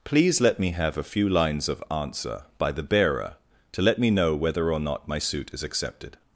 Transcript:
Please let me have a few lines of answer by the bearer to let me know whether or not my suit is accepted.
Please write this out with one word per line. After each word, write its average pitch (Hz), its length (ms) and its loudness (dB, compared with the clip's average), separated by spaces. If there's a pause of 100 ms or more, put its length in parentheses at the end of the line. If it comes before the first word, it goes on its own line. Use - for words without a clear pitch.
Please 160 380 4
let 120 180 4
me 92 120 0
have 80 260 -2
a 76 60 -4
few 104 260 0
lines 78 400 2
of 67 200 -6
answer 69 520 -6 (160)
by 76 140 0
the 76 120 -8
bearer 73 520 0 (360)
to - 100 -4
let 107 180 4
me 120 120 2
know 87 240 4
whether 80 360 0
or 78 80 0
not 73 280 -6
my 76 120 -4
suit 73 340 -6
is 69 100 -10
accepted. - 540 -10 (180)